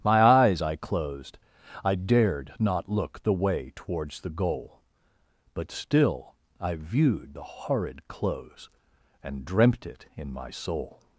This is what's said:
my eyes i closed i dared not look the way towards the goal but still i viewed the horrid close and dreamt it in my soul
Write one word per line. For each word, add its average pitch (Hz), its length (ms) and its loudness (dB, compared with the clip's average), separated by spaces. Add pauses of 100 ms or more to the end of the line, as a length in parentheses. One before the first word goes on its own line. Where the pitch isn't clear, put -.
my 110 180 6
eyes 113 420 6
i 78 140 -2
closed 71 600 -6 (460)
i 98 100 2
dared 92 640 2
not 95 300 0
look 101 340 -4
the 107 100 2
way 90 440 0
towards 80 440 -6
the 90 100 -8
goal 80 500 -4 (760)
but 85 160 -6
still 110 640 0 (260)
i 87 160 -4
viewed 82 580 0
the 73 80 -12
horrid 78 640 -6
close - 640 -6 (520)
and 69 220 -10
dreamt 113 420 4
it - 200 -14 (100)
in 71 160 -10
my 65 180 -10
soul 76 500 -8 (200)